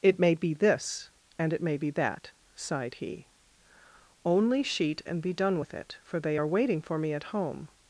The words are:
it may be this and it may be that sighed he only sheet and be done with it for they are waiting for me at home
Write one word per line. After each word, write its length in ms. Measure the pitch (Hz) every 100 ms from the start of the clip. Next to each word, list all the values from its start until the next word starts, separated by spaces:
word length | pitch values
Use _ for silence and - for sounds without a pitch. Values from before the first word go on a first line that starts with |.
it 180 | 196 185
may 160 | 175
be 180 | 165 175
this 560 | 151 208 143 - - - _ _ -
and 140 | 160
it 100 | 160
may 160 | 165 143
be 120 | 147
that 400 | 147 127 - - _ _ -
sighed 400 | - 147 123 -
he 320 | - - - _ _ _ _ - - - _ _
only 400 | 175 180 226 262
sheet 380 | 269 - 156 160 -
and 160 | 170
be 120 | 180
done 260 | 180 190 180
with 160 | 143
it 240 | - - -
for 160 | - 170
they 180 | 156 151
are 120 | 151
waiting 340 | 185 254 160
for 160 | - 160
me 160 | 156
at 100 | 147
home 460 | - 214 165 135 156 _